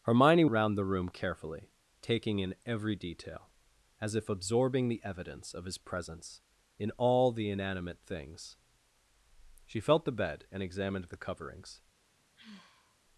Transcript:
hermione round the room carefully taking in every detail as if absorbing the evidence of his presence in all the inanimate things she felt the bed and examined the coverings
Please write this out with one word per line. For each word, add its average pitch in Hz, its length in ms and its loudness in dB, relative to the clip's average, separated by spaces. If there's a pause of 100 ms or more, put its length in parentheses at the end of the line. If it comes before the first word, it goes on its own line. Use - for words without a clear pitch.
hermione 147 420 8
round 107 320 4
the 98 60 0
room 92 240 0
carefully 80 600 -6 (300)
taking 110 380 0
in 95 160 -2 (100)
every 107 300 0
detail - 560 -8 (500)
as 107 140 -4
if 113 160 -2
absorbing 120 600 2
the 117 140 -2
evidence 87 520 -10
of 87 100 -10
his 92 140 -10
presence 82 600 -8 (380)
in 104 200 -4
all 123 340 6
the 110 180 -2
inanimate 95 560 -4
things 78 520 -10 (1080)
she - 140 -6
felt 156 260 4
the 147 60 -2
bed 95 400 -4
and 95 100 -6
examined 95 440 -4
the 95 120 -14
coverings - 640 -10 (1400)